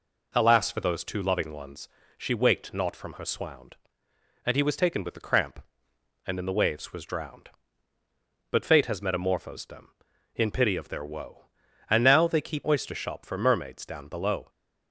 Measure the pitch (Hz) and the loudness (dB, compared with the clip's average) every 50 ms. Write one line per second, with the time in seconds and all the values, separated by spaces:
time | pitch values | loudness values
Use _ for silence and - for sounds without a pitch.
0 | _ _ _ _ _ _ - 123 113 117 117 110 - - - - - 90 85 80 | _ _ _ _ _ _ 0 4 6 6 6 6 4 0 -4 -2 0 0 -2 -2
1 | - - - 104 92 95 92 87 80 78 76 73 71 69 69 - - _ _ _ | -6 -6 -6 -2 0 2 0 0 0 -4 -6 -10 -10 -12 -12 -16 -18 _ _ _
2 | _ _ _ _ - - 123 104 123 120 104 - - - - 98 95 87 - - | _ _ _ _ -4 -4 -2 2 4 4 4 2 -2 -8 -4 -2 -2 -2 -4 -6
3 | - 85 80 - 85 - - - 92 80 69 64 65 - - _ _ _ _ _ | -12 -12 -10 -8 -8 -8 -6 -6 -8 -8 -8 -14 -18 -20 -20 _ _ _ _ _
4 | _ _ _ _ _ _ _ _ _ 123 120 135 143 147 143 - 185 175 - 104 | _ _ _ _ _ _ _ _ _ -2 0 2 0 0 2 2 0 0 0 -2
5 | 90 87 - - - - - 110 78 71 - - - _ _ _ _ _ _ _ | -4 -4 -8 -10 -4 2 2 2 2 0 -8 -16 -20 _ _ _ _ _ _ _
6 | _ _ _ _ _ - 92 92 90 95 95 107 98 87 76 76 - - - 85 | _ _ _ _ _ -4 -4 -2 -2 -2 2 2 2 2 0 -4 -10 -10 -10 -12
7 | 78 - 90 82 78 67 62 67 _ - _ _ _ _ _ _ _ _ _ _ | -8 -6 -6 -6 -6 -8 -12 -20 _ -20 _ _ _ _ _ _ _ _ _ _
8 | _ _ _ _ _ _ _ _ _ _ - 117 - - 160 156 - - 107 98 | _ _ _ _ _ _ _ _ _ _ -2 -2 4 6 6 6 6 2 -4 -2
9 | 98 95 92 87 90 92 92 87 - - 67 - - - - - - _ _ _ | -2 -2 -2 0 2 0 0 0 -2 -8 -12 -12 -12 -14 -16 -18 -18 _ _ _
10 | _ _ _ _ _ _ _ - 113 104 - 127 127 110 92 82 78 - 82 76 | _ _ _ _ _ _ _ -2 -2 -2 2 0 0 2 0 -2 -4 -6 -8 -8
11 | 73 76 76 76 69 62 - - - _ _ _ _ _ _ _ - - 107 117 | -8 -8 -8 -8 -10 -10 -14 -20 -20 _ _ _ _ _ _ _ -2 0 2 4
12 | 120 131 139 156 170 165 170 156 - - 151 143 - 151 151 135 - - 82 - | 6 6 6 6 6 4 2 0 -2 -2 -8 -4 0 0 0 0 0 -6 -8 -6
13 | - - 78 - - - 98 92 113 127 120 92 73 67 65 - - - 80 73 | -6 -6 -8 -8 -8 -6 -4 2 4 4 2 2 0 -8 -10 -14 -12 -10 -10 -10
14 | 69 - 87 87 92 104 101 73 - - _ _ _ _ _ _ _ _ | -10 -10 -8 -4 -2 -2 -2 -2 -6 -14 _ _ _ _ _ _ _ _